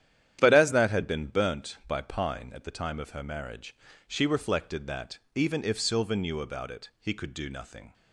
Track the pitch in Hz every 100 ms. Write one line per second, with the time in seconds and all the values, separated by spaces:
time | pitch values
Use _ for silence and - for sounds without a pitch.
0 | _ _ _ - 131 139 156 127 110 104
1 | 80 80 71 95 101 71 - - - 69
2 | - - 87 60 60 - - - 82 76
3 | 71 76 71 76 64 57 - _ - -
4 | _ - 143 147 - 87 - 80 69 67
5 | 62 - _ - 156 156 104 107 - 113
6 | 107 107 87 78 65 67 64 62 - _
7 | - 107 76 64 71 65 - 57 60 _
8 | _